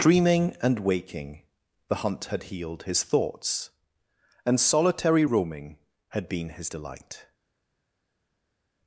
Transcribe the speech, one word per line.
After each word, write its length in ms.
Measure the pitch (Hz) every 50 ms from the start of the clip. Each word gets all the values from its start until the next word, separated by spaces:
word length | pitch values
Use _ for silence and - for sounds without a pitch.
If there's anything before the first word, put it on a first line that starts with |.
Dreaming 560 | - 156 175 180 175 175 175 170 170 175 - - -
and 160 | 127 127 107
waking, 640 | 98 98 92 90 - - - 80 71 71 73 76 _ _ _ _ _ _ _ _ _
the 140 | _ 101 -
hunt 240 | - 104 95 - - -
had 180 | 104 - - -
healed 400 | 101 87 85 80 82 80 -
his 160 | 95 90 -
thoughts, 680 | - - - 139 90 78 - - - - - - - - _ _ _ _ _ _ _ _ _ _ _ _ _ _ _
and 140 | 123 123 120
solitary 640 | - - - 156 170 180 175 - - 165 160 160
roaming 560 | 156 143 120 104 90 82 78 73 71 73 76 _ _ _ _ _ _ _
had 200 | - 107 92 -
been 220 | 92 85 82 80
his 180 | 80 85 82
delight. 640 | - - 78 76 69 65 - - _ - - - _ _ _ _ _ _ _ _ _ _ _ _ _ _ _ _ _ _ _ _ _ _ _ _ _ _ _ _ _ _ _ _